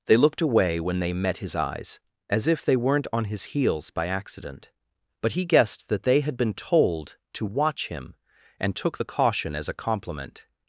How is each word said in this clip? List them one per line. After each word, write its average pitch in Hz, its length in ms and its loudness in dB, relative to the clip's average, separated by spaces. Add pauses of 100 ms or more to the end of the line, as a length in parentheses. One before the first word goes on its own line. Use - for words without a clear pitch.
They 113 120 6
looked 143 240 4
away 101 380 4
when 90 200 0
they 90 140 0
met 92 240 0
his 92 180 -6
eyes, 76 440 -4 (300)
as 107 180 0
if 160 180 0
they 135 100 4
weren't 131 380 0
on 117 120 0
his 104 200 -4
heels 95 460 0
by 85 160 -4
accident; 90 640 -8 (520)
but 110 120 0
he 175 140 -2
guessed 139 420 4
that 101 160 -2
they 139 180 4
had 135 160 -6
been 110 160 0
told 90 640 0 (160)
to 113 120 -6
watch 139 440 -4
him, 67 280 -10 (440)
and 101 160 -2
took - 220 -4
the 113 80 -4
caution 110 500 0
as 76 140 -4
a 82 40 -6
compliment. 87 720 -6 (220)